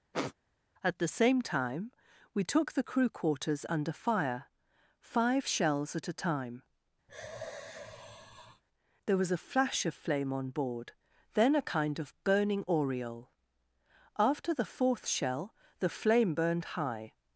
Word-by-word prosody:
At 180 -2 +1
the 170 -2 +1
same 250 +8 +5
time 155 - -2 0.4
we 200 -2 +1
took 305 - +2
the 270 - +1
crew 255 -1 +2
quarters 150 -5 -1
under 165 -1 -1
fire 140 - -1 0.5
five 245 +3 +1
shells 150 -2 +1
at 165 +1 -5
a - - -2
time. 130 -8 -3 2.4
There 195 - +4
was 185 -1 +1
a 180 - 0
flash 265 -8 +2
of 160 - -2
flame 140 -3 -1
on 135 -1 -3
board, 125 -4 -4 0.4
then 240 +8 +6
a 295 - +3
kind 150 -5 -1
of 150 - -7
burning 200 0 +3
aureole. 125 -7 -1 0.9
After 285 +10 +3
the - - -1
fourth 255 -2 0
shell 140 - -1 0.2
the 180 - +1
flame 220 -3 +3
burned 170 +1 +1
high. 115 -7 -4
165 Hz, 130 wpm, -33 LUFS, 140-220 Hz, 2.4 s, then